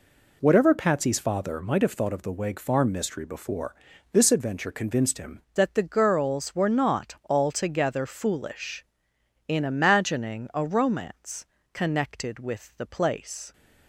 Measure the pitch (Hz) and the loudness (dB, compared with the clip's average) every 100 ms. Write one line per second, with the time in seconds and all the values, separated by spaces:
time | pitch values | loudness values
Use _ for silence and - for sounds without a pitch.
0 | _ _ _ _ 143 180 302 311 175 147 | _ _ _ _ 6 8 6 4 2 2
1 | 131 107 - 101 92 80 92 165 - - | 0 0 -2 -2 -4 -6 -2 2 0 0
2 | 104 98 - 90 104 98 - 131 127 92 | -4 -2 -6 -4 -6 -6 0 2 2 0
3 | - - 80 85 - 95 76 _ - - | -6 -8 -10 -10 -6 -6 -8 _ -20 -20
4 | _ 196 240 214 120 92 - - 110 123 | _ 2 4 2 0 -6 -8 -6 -2 2
5 | 131 - 69 - _ - 190 - 175 220 | 0 -2 -10 -16 _ -2 0 0 -2 2
6 | 220 175 139 139 - 175 202 233 262 123 | 2 2 0 -2 -4 0 2 2 2 0
7 | - - - 143 143 - 185 156 139 135 | -4 -20 0 2 2 0 -2 0 0 -2
8 | 135 - 226 160 123 - - - _ _ | -6 -4 -2 -2 -6 -10 -12 -14 _ _
9 | _ _ _ _ - 156 139 135 165 202 | _ _ _ _ -4 -2 0 2 4 4
10 | 190 139 113 110 123 156 151 214 262 170 | 2 -4 -4 -8 -6 -4 -2 0 0 -2
11 | 87 - - - - _ _ - 170 151 | -6 -14 -14 -16 -16 _ _ -4 -2 0
12 | 143 - 123 113 127 110 - _ 120 - | -2 -6 -10 -8 -6 -8 -10 _ -12 -2
13 | 170 - - - - _ _ _ | 0 0 -10 -16 -16 _ _ _